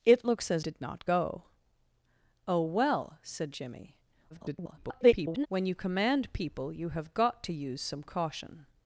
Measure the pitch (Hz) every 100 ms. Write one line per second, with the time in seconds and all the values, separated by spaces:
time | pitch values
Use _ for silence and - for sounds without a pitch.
0 | - 240 240 226 - 165 156 - - -
1 | - 175 160 170 - _ _ _ _ _
2 | _ _ _ _ - 175 160 180 285 190
3 | - - - - 156 - 131 - - _
4 | _ _ _ 165 - 147 170 - - -
5 | 247 220 156 165 294 190 185 180 190 185
6 | 220 285 226 - 151 - 135 160 165 156
7 | 160 - 233 - - 160 139 127 - 143
8 | - 139 131 - - 165 143 _